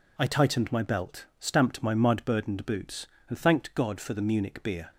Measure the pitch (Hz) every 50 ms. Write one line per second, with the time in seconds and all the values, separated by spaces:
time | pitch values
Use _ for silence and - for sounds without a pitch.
0 | _ _ _ - 139 - - 143 143 127 - 127 113 - 123 117 107 - 110 92
1 | 92 - - - - _ _ _ - - - 156 131 - - - - 110 110 110
2 | 120 120 117 101 - - 117 110 107 - 101 98 98 - 110 95 - - - -
3 | - _ _ _ _ _ 127 - - 170 165 135 - - _ - 127 107 101 -
4 | - - 120 110 104 107 110 107 98 95 _ - _ 113 95 85 85 - _